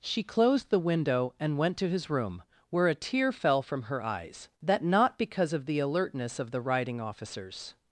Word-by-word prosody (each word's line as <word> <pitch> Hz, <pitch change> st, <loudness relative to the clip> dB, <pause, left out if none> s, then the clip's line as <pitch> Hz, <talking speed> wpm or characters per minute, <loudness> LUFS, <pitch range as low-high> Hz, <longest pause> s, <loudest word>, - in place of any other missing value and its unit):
She 225 Hz, -, -1 dB
closed 240 Hz, +6 st, +3 dB
the 205 Hz, -, +5 dB
window 150 Hz, -8 st, +1 dB
and 150 Hz, -1 st, -1 dB
went 170 Hz, +4 st, +1 dB
to 190 Hz, -2 st, 0 dB
his 180 Hz, -3 st, -2 dB
room, 105 Hz, -, -3 dB, 0.3 s
where 175 Hz, +1 st, +4 dB
a 160 Hz, -, +3 dB
tear 260 Hz, -, +1 dB
fell 135 Hz, -, +3 dB
from 135 Hz, -1 st, -6 dB
her 130 Hz, +2 st, -4 dB
eyes; 105 Hz, -8 st, -7 dB
that 195 Hz, +3 st, +2 dB
not 205 Hz, +9 st, +4 dB
because 190 Hz, -7 st, -1 dB
of 145 Hz, -5 st, -3 dB
the 150 Hz, -1 st, -1 dB
alertness 140 Hz, -5 st, -2 dB
of 125 Hz, -4 st, -6 dB
the 125 Hz, -2 st, -3 dB
riding 125 Hz, -1 st, -1 dB
officers. 105 Hz, -3 st, -10 dB
145 Hz, 195 wpm, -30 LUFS, 125-180 Hz, 0.3 s, the